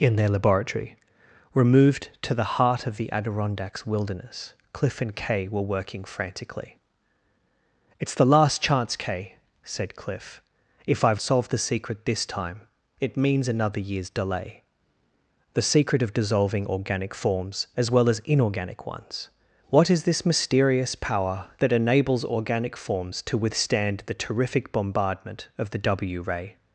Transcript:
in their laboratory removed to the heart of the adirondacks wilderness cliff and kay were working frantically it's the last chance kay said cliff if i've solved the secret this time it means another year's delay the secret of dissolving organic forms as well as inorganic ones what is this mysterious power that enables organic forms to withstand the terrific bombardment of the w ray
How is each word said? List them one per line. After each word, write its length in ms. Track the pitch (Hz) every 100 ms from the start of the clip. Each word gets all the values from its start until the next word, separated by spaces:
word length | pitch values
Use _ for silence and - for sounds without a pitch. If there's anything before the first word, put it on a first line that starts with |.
in 140 | 135
their 140 | 107 104
laboratory 640 | 101 107 95 - 113 110 - _ _ _ _ _
removed 560 | 135 123 131 139 135 - _
to 100 | -
the 240 | 120 104 -
heart 300 | 123 123 -
of 100 | 107
the 140 | 113
adirondacks 760 | 107 107 104 104 101 95 -
wilderness 680 | 110 107 101 92 123 - - _ _
cliff 260 | - 135 -
and 160 | 117
kay 320 | 107 - 104 95
were 140 | 107
working 420 | 101 95 95 98
frantically 760 | 92 - 92 - - - - _ _ _ _ _ _ _ _ _ _ _ _ _
it's 160 | -
the 100 | -
last 380 | 127 151 147 -
chance 320 | - 135 113
kay 400 | - - 92 101 _ _ _
said 320 | - - 95 -
cliff 440 | - 95 - - _ _ _ _ -
if 160 | 139
i've 180 | 117 107
solved 300 | - 127 117
the 80 | 117
secret 480 | - 117 - 107 -
this 180 | 110
time 380 | - - 87 98 - _ _ _
it 160 | 131 135
means 320 | 139 139 127
another 300 | 113 107 104
year's 280 | 98 98 92
delay 560 | - 98 92 95 - _ _ _ _ _ _ _ _ _
the 160 | - -
secret 340 | 151 139 135
of 120 | 117
dissolving 520 | 120 104 107 101 104 101
organic 460 | 95 98 95 95
forms 540 | - 110 92 92 - - -
as 140 | 117
well 180 | 123 120
as 140 | 110
inorganic 640 | - 147 110 95 90 - -
ones 420 | - - - - _ _ _ _
what 220 | 139 170
is 140 | 175
this 200 | 170 160
mysterious 720 | 175 160 - 131 135 127 127 -
power 540 | - 107 92 95 - -
that 160 | 135
enables 500 | 120 117 139 135 127
organic 540 | 139 117 110 113 120 -
forms 420 | - 98 90 -
to 120 | - 113
withstand 680 | 110 - - 110 104 101 -
the 80 |
terrific 580 | 101 - 113 127 135 -
bombardment 800 | 110 101 101 95 95 104 98 - -
of 140 | 110
the 60 | 110
w 440 | 104 98 95 90
ray 340 | 87 87 95 _ _